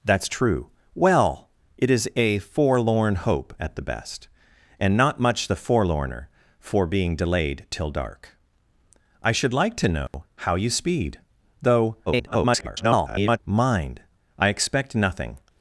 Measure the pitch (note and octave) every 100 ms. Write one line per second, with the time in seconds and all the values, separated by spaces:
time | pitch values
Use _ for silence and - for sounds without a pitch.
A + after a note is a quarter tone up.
0 | - G2 - - B2 C#2+ A#1+ _ _ -
1 | F#3 E3+ F#2 C#2 _ _ _ - B2+ B2
2 | - - A2+ G#2 - - C#3+ B2+ A2+ A2
3 | A2 F#2+ A#2 D2+ - - - - C#2 A1
4 | - - - _ _ _ _ _ G2 G#2
5 | C#3 - A#2+ A#2 - - - A#2 F#2+ D2+
6 | C#2 B1 - _ _ _ - G#2 F2 G2
7 | F2 D#2+ F2 F2 D2+ C#2 - - D#2 D2
8 | A#1+ - - _ _ _ _ _ _ _
9 | _ _ A2+ A#2 C3 B2+ G#3 - A2 D#2+
10 | C2+ - - - - F#2 A#2 - E3+ F3
11 | D2+ - _ _ _ _ B2 A#2+ A2+ A2
12 | - A#2+ - - - A#2+ - - A2 A#2
13 | D2 D2 G2+ A#2 - G#2 B2+ G#2 C#2 A#1
14 | _ _ _ - G2+ G2+ - C#3 C3 A2+
15 | G2 - A#1+ A#1+ _ _